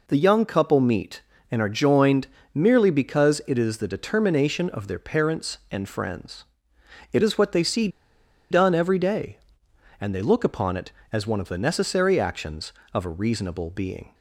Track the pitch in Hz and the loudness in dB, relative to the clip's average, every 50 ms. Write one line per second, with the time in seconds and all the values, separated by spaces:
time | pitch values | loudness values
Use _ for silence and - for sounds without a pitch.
0 | _ - 139 143 160 190 208 226 226 - - 170 151 - 156 139 127 120 117 - | _ 0 0 4 4 4 4 4 2 2 2 0 4 4 4 4 6 4 2 0
1 | - - - - _ _ _ _ _ _ 143 117 110 101 107 113 143 143 143 139 | -2 -6 -14 -20 _ _ _ _ _ _ -2 -2 0 -2 0 0 2 4 6 6
2 | 139 139 139 135 131 - _ - _ _ _ 143 165 226 254 254 208 196 156 143 | 6 4 4 2 0 -4 _ -20 _ _ _ 2 4 4 6 6 4 4 2 0
3 | 127 - - 147 147 147 151 147 - - 139 120 117 113 110 - 107 90 98 95 | -2 -2 0 2 2 2 2 0 -4 -4 -2 0 0 -2 -2 -4 -6 -6 -6 -8
4 | - - - 220 220 196 165 139 139 147 - - 175 180 - 110 101 101 92 - | -6 -4 -2 0 0 2 2 2 0 0 -2 -4 -6 -4 -6 -8 -8 -8 -10 -10
5 | _ - - 156 156 156 160 - - - - - _ _ - 101 98 - - - | _ -4 -2 -2 0 0 -2 -4 -8 -12 -12 -12 _ _ -8 -8 -8 -6 -6 -8
6 | 104 95 87 - - - - - - _ _ _ _ _ _ _ _ _ - - | -6 -6 -8 -10 -14 -18 -20 -20 -20 _ _ _ _ _ _ _ _ _ -20 -20
7 | - _ - 165 202 214 - - 208 202 - 175 165 - - 233 226 190 - _ | -16 _ 0 2 2 2 2 2 0 2 2 -2 0 0 0 -2 -2 -2 -4 _
8 | _ _ _ _ _ _ _ _ _ _ - - - - 170 165 170 175 196 185 | _ _ _ _ _ _ _ _ _ _ 2 4 4 4 4 2 2 0 0 0
9 | 175 190 220 185 - 87 98 _ _ _ _ _ _ _ _ _ _ - - _ | 0 -2 -2 -4 -6 -10 -14 _ _ _ _ _ _ _ _ _ _ -20 -12 _
10 | 98 104 95 92 101 131 220 - - - - - 104 92 90 92 - - _ _ | -6 -6 -4 -2 0 0 0 2 0 -4 -2 -2 -2 -2 -2 -4 -6 -10 _ _
11 | _ _ - 110 98 110 110 101 90 - 90 87 104 151 180 - 190 - - 185 | _ _ -4 -4 -2 -2 -4 -4 -2 -4 -6 -2 -2 -2 -2 -2 -4 -2 0 0
12 | 185 190 190 151 101 87 - - - 80 76 78 - - _ - _ _ - 104 | 2 2 2 2 0 -2 -4 -8 -10 -10 -10 -10 -12 -14 _ -20 _ _ -6 -6
13 | 92 87 82 87 104 113 117 101 101 90 82 92 85 82 95 104 98 92 - 50 | -6 -4 -6 -4 -2 -2 -2 -2 -4 -6 -6 -6 -8 -8 -6 -6 -6 -6 -6 -10
14 | - - _ _ | -14 -18 _ _